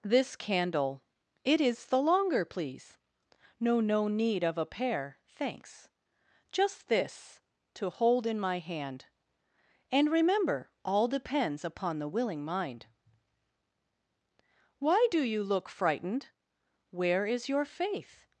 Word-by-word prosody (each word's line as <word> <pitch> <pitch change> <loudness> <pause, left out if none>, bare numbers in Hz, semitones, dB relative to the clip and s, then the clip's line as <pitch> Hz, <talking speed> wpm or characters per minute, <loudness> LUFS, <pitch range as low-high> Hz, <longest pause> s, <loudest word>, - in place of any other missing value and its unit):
This 250 +5 +4
candle, 160 -9 -1 0.4
it 310 +4 +5
is 245 -4 +1
the 260 0 +3
longer, 345 - +4
please; 160 -6 -8 0.6
no 235 0 +3
no 210 -1 +2
need 210 -3 +1
of 165 0 +1
a 160 - 0
pair, 185 - -4
thanks; 285 - -8 0.6
just 390 +1 0
this, - - -1 0.4
to 190 -4 -4
hold 235 +2 +3
in 225 -1 -1
my 185 -2 -1
hand. 150 -7 -7 0.9
And 290 +3 +5
remember, 355 +5 +2
all 205 +4 +3
depends 260 - -1
upon 170 -1 -4
the 150 - -4
willing 200 -4 -2
mind. 155 -9 -5 1.9
Why 360 +12 +5
do 330 -3 +3
you 220 -5 0
look 195 -2 -1
frightened? 180 - -1 0.6
Where 180 +2 +1
is 240 +2 -2
your 280 +1 +1
faith? 360 +7 -6
215 Hz, 125 wpm, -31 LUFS, 175-270 Hz, 1.9 s, it